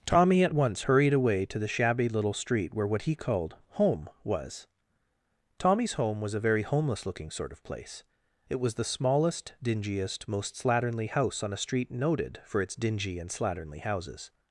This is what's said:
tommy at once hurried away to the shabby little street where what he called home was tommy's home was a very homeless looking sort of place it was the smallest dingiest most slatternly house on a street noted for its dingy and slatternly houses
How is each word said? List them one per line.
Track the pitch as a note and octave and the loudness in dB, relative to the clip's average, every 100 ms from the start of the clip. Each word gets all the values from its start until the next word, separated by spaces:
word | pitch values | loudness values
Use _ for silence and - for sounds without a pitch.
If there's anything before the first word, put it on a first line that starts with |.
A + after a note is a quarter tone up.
tommy | - F3 F3+ F#3 | 4 6 8 6
at | F#3 | 4
once | D3+ C3+ F#2 | 4 2 0
hurried | - C3+ C#3+ | 4 6 6
away | C#3 B2 G2 | 4 4 2
to | F#2+ A2 | 0 -2
the | G#2+ | -4
shabby | - A#2 A#2+ A#2+ | 2 2 2 0
little | A2 G#2 | 2 0
street | G2+ - A#2 F2+ | -2 0 0 0
where | G#2+ G#2 | -2 0
what | G#2+ | 0
he | - | 0
called | D3+ - G2+ D#2+ - _ | -2 0 0 -2 -8 _
home | - G#3 F2+ D2+ _ | 2 2 2 -6 _
was | G2+ F#2 C2 - - _ _ _ _ _ _ _ _ _ | -4 -2 -4 -14 -18 _ _ _ _ _ _ _ _ _
tommy's | F3+ G#3 A#3 | 2 2 0
home | - A2+ G#2+ | -2 -2 -2
was | G#2+ | -4
a | G#2+ | 0
very | A2+ A2 | 2 2
homeless | G#2+ C#3+ D3+ G#2 | 2 0 0 -2
looking | G2 - D#2 | -6 -8 -10
sort | - C#2 | -8 -8
of | - | -10
place | - - - - _ _ _ _ _ | -12 -12 -12 -18 _ _ _ _ _
it | C#3 | -2
was | B2 | -2
the | A2 | -2
smallest | A2 - C3 C#3 E3 - - - | -4 0 2 2 2 -2 -12 -6
dingiest | A#2+ A2 G#2 G2 F#2+ - - | -2 -2 -2 -2 -2 -6 -4
most | G2+ - | -4 -4
slatternly | - B2+ A#2+ A#2+ A#2 A2 | -2 2 2 0 -4 -2
house | D3 C3 - | 0 0 -2
on | G#2 | -6
a | G2+ | -6
street | - B2+ B2+ | -2 -2 -2
noted | B2 D3 E3 C2 - | -2 -2 0 -4 -8
for | - G#2+ | -4 -2
its | F#2 | -2
dingy | - A2+ G#2+ G2 F2 | -2 -2 -2 -4 -6
and | E2+ | -8
slatternly | - A2 F2 D#2+ D2+ | -4 -4 -4 -8 -8
houses | A2 G2 D#2+ - - _ _ | -4 -4 -6 -14 -16 _ _